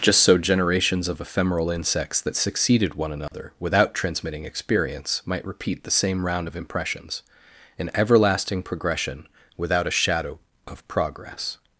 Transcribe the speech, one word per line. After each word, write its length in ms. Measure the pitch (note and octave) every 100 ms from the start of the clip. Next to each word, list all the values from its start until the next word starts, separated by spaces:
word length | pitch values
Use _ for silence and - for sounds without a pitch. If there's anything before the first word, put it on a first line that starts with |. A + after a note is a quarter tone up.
Just 220 | - G2+
so 160 | - F2+
generations 680 | D#2+ F#2+ F2+ F2+ - F#2 F2
of 140 | E2
ephemeral 480 | D#2 - F#2 F2 E2
insects 520 | E2+ E2 E2+ D2 -
that 140 | -
succeeded 600 | - G2+ - - A#2+ F#2+
one 160 | - D#2
another 420 | D2+ D2+ - - _
without 340 | F2 F#2+ G#2+
transmitting 520 | - F2+ D#2+ E2 D2+
experience 760 | D#2 - - G#2 D#2 C#2+ - - -
might 200 | F2+
repeat 380 | G2 - - F#2
the 80 | -
same 340 | - F#2+ F#2
round 220 | F2+ F2
of 100 | E2
impressions, 680 | E2 E2 F#2 - - - - _ _ - - - -
an 120 | F2
everlasting 680 | - G#2+ A#2 G#2 F#2+ - F#2+
progression 640 | - F2 F2 D#2+ - D#2 - _ _ -
without 320 | E2+ F2 E2+
a 80 | -
shadow 420 | - E2 D2+ D2 _ _ -
of 180 | - -
progress. 680 | - D#2 C2+ - - - - _